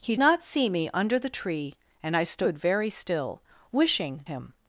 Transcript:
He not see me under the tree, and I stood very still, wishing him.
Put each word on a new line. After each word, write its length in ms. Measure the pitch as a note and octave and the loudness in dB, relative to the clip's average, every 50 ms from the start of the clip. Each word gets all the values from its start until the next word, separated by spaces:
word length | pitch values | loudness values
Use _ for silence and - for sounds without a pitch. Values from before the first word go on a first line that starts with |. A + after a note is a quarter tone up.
He 140 | - - A3+ | -2 -2 2
not 260 | A#3+ C#4 D4 E4+ E4 | 4 6 6 6 4
see 260 | - - - D4+ C4 G#3+ | 0 -4 0 2 2 2
me 220 | F3+ E3+ D#3+ - | 2 0 0 0
under 240 | - F3+ G3+ G#3+ B3 | 0 -2 0 2 0
the 140 | B3+ A#3+ - | 0 0 -4
tree, 460 | - - - F#3+ E3 D3+ D3 C#3 - _ _ _ _ _ | -8 -6 -4 -4 -4 -4 -4 -8 -10 _ _ _ _ _
and 140 | - D#3 E3 | -4 0 0
I 80 | E3 E3+ | 0 0
stood 340 | - - - F#3+ E3+ D#3+ D3 | 0 -2 0 0 0 0 0
very 320 | - F3 F#3+ G#3 G#3+ A3 | 0 0 2 2 0 -4
still, 500 | G3 - - - F3 D#3 C3+ A2+ - - _ _ - - - _ | -6 -8 -4 -4 -2 -2 -2 -4 -8 -10 _ _ -20 -20 -16 _
wishing 540 | - C4+ D#4+ D#4+ - - F3 C#3+ C3 D3 C#3+ | 2 2 4 4 2 0 -2 -6 -6 -10 -10
him. 300 | - D3+ B2+ B2 B2 - _ _ | -10 -10 -10 -10 -12 -18 _ _